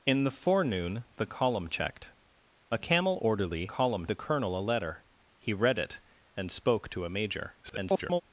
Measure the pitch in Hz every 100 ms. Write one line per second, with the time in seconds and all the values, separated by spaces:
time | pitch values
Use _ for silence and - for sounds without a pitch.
0 | - 135 139 - - 196 156 92 87 110
1 | - - 107 - 131 110 85 - 76 -
2 | - - _ _ _ _ _ 113 - 170
3 | 190 185 113 107 92 82 92 - 131 104
4 | 85 104 - 151 104 90 101 117 85 -
5 | _ _ _ _ - 98 117 107 - -
6 | - - _ - 92 - - 110 - 92
7 | 87 95 107 - - - - - 95 190
8 | - 175 _